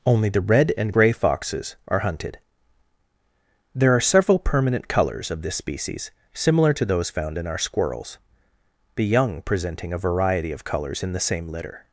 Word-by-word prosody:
Only 115 -4 +3
the 100 0 +1
Red 110 +10 +4
and 105 0 -3
Grey 110 0 +7
Foxes 115 - -2
are - - +1
hunted. - - -5 1.4
There 130 -1 +5
are 120 - +4
several 190 - +5
permanent 130 -6 -1
colors - - 0
of 80 - -6
this - - -4
species - - -7 0.2
similar 160 -1 +4
to 130 - -1
those 90 -4 -1
found 75 +2 -6
in 85 0 -6
our 80 - -5
Squirrels, - - -3 0.8
the 110 - 0
young 120 +3 +1
presenting 90 -3 -4
a 90 - -4
variety 90 -2 -1
of - - -12
colors 75 +3 -5
in 95 - -4
the 90 - -5
same 85 -2 -2
litter. 85 +1 -11
100 Hz, 170 wpm, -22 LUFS, 85-125 Hz, 1.4 s, Grey